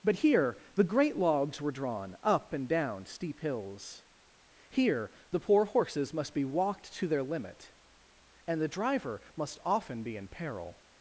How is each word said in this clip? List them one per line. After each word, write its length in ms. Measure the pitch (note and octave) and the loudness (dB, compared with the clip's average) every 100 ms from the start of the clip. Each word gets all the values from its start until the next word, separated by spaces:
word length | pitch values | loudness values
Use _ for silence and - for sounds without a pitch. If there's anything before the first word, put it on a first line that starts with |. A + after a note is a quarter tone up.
But 140 | G3 F#3+ | 2 4
here 420 | D#4 A#3 C3 - - - | 6 6 4 -2 -6 0
the 80 | |
great 340 | F3+ A3+ D4 - | 2 4 2 4
logs 420 | F3 D3 D3 C#3 | 2 4 0 -2
were 120 | D3 | -6
drawn 440 | C3 C3 A2 F#2+ F#2 | -4 -4 -4 -8 -4
up 300 | G#3+ F3 - | 2 2 0
and 140 | D3 B2+ | -6 0
down 380 | E3 C#3 G2 F#2+ | 0 0 -6 -10
steep 360 | - E3+ - | -10 -8 -4
hills; 640 | D#3 B2 G2 G2+ - - - _ _ _ _ - - | -4 -4 -6 -12 -16 -18 -20 _ _ _ _ -20 -4
here 420 | - B3+ B2+ G#2+ - - | 0 2 2 -4 -10 -6
the 80 | F3 | -4
poor 260 | - G3+ | 4 4
horses 500 | G#3+ B3 F3+ D3 C#3 | 6 2 2 -2 -2
must 200 | D#3 D3 | -2 -2
be 100 | D3 | -2
walked 500 | C3+ D3+ F#3+ G3 - | 0 0 0 -2 -12
to 140 | - F3 | -6 0
their 140 | D3 | 0
limit, 500 | C3 D#3+ F#2+ - - - _ - _ _ _ - - | 0 -4 -6 -14 -20 -20 _ -20 _ _ _ -14 -4
and 140 | E3 | -2
the 80 | D#3 | -2
driver 520 | F#3 A#3 C#4 B2+ G#2 - - | 0 0 0 -2 -8 -8 -6
must 220 | D3 - | -6 -4
often 400 | E3+ G#3 - A#2+ | 0 0 -2 -8
be 140 | A2+ G#2+ | -6 -8
in 120 | G2 | -10
peril. 500 | - E3 G#2 E2+ - _ _ | -10 -8 -6 -10 -14 _ _